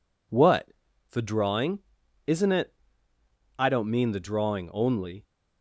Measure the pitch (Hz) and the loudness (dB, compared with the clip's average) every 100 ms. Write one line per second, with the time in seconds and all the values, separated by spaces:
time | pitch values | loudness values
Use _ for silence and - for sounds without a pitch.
0 | _ _ _ 110 165 113 - _ _ _ | _ _ _ 4 6 4 -2 _ _ _
1 | _ 120 107 107 101 104 147 202 _ _ | _ -6 -2 0 0 0 -2 -4 _ _
2 | _ _ - 165 202 185 - _ _ _ | _ _ -4 0 2 0 -2 _ _ _
3 | _ _ _ _ _ - 135 131 104 117 | _ _ _ _ _ -2 0 0 0 0
4 | 120 98 90 107 107 104 90 101 123 117 | 0 -2 -4 -2 -2 -2 -6 -2 0 0
5 | 90 95 _ _ _ _ | -6 -12 _ _ _ _